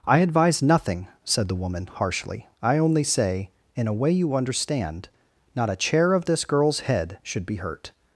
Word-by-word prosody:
"I 150 - +6
advise 165 -3 +4
nothing," 120 - +2 0.2
said 115 -5 +1
the 95 - -3
woman, 90 0 -6
harshly. - - -5
"I 150 - +2
only 160 -1 +3
say, 95 -9 0 0.2
in 120 -2 -2
a 105 - -1
way 135 +9 +1
you 175 -6 +1
understand, 125 - -2 0.5
not 115 -3 -1
a 95 - -2
chair 160 - +3
of 185 -2 +1
this 165 -2 +1
girl's 145 0 +2
head 120 -11 -2
should - - -6
be 105 +3 -5
hurt." - - -9
135 Hz, 185 wpm, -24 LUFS, 95-160 Hz, 0.5 s, I